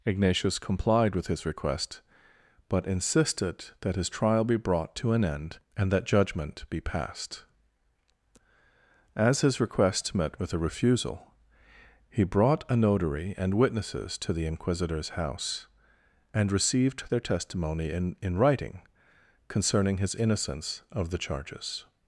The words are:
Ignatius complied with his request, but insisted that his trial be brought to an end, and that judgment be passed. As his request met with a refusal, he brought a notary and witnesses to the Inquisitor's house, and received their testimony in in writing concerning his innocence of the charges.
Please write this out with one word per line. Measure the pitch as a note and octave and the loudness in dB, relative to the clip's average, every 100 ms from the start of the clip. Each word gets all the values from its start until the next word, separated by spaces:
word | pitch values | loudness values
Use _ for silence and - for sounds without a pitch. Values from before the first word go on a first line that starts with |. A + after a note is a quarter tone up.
Ignatius | - F#2+ F#2+ F2+ G2 - | -2 2 2 4 0 -2
complied | - F#2 A2+ A2+ A2 | -4 -2 2 4 4
with | F#2 - | 0 -2
his | D#2+ | -4
request, | D#2+ - D2+ C2+ - - _ _ _ _ _ _ _ | -4 -4 -4 -4 -6 -12 _ _ _ _ _ _ _
but | F#2 F2+ | -2 0
insisted | F#2 - D#3 D3+ - F#2 - - _ | -2 2 2 2 0 -4 -6 -16 _
that | G#2 | -4
his | F#2 E2+ | -2 -4
trial | - A2 A2 | 0 2 2
be | A2+ A2+ | 2 0
brought | G2+ E2+ D#2+ | 2 0 -2
to | - A2+ | -4 0
an | A2+ | 2
end, | F#2 D2 D#2+ - _ - | 2 -2 -8 -14 _ -2
and | F#2+ | 2
that | F#2+ | 2
judgment | - G#2 G2 F2 D2+ - - | 4 4 4 0 -6 -10 -8
be | D#2+ | -6
passed. | - F2 A#1+ - - - _ _ _ _ _ _ _ _ _ _ _ _ _ _ _ _ _ | -4 -4 -6 -10 -12 -14 _ _ _ _ _ _ _ _ _ _ _ _ _ _ _ _ _
As | - A2 C#3 | 2 2 4
his | D3 - | 2 2
request | A2+ - F#2+ - - | 0 4 2 2 -2
met | G2 D#2 - | -2 -2 -2
with | F2+ | -4
a | F2 | 0
refusal, | D#2+ - B2 B2 - - - _ _ _ _ - - _ _ | -2 2 2 2 0 -8 -16 _ _ _ _ -20 -20 _ _
he | - | 0
brought | F#2 G2+ A#2+ D#3 - | 2 4 4 4 0
a | |
notary | A#2 G#2+ G2+ E2 C#2+ F2+ - | 4 4 4 2 -2 -6 -2
and | F#2 | 0
witnesses | G2+ B2 A2 - B1+ - - | 2 2 0 -6 -8 -8 -8
to | - | -4
the | E2 D#2+ | -2 -2
Inquisitor's | D#2+ - E2+ E2+ D#2 D2+ | -2 -4 -2 -2 -4 -6
house, | - D#2 - - - - _ _ _ _ _ _ | -4 -6 -4 -8 -8 -12 _ _ _ _ _ _
and | A2 G2+ | 0 2
received | G2 - B2+ C3 - - | 2 2 2 2 0 -4
their | A#2+ | -2
testimony | - F2+ - F#2+ D#2+ D#2+ D#2+ | 0 -2 -2 -4 -2 -2 -2
in | E2+ F2+ - | -2 -2 -2
in | G2 F2+ | -4 2
writing | C3+ C#3 A1 F#2 _ _ _ _ _ _ _ | 2 2 -4 -12 _ _ _ _ _ _ _
concerning | A2 - G#2+ G2 F#2+ | -2 2 2 2 2
his | G2 | -2
innocence | - A2+ G#2 - C#2+ - - _ | 0 0 0 -2 -8 -10 -14 _
of | - E2+ | -6 -4
the | F2+ | -4
charges. | - C#2 C#2 - - - - _ | -4 -8 -8 -12 -12 -12 -14 _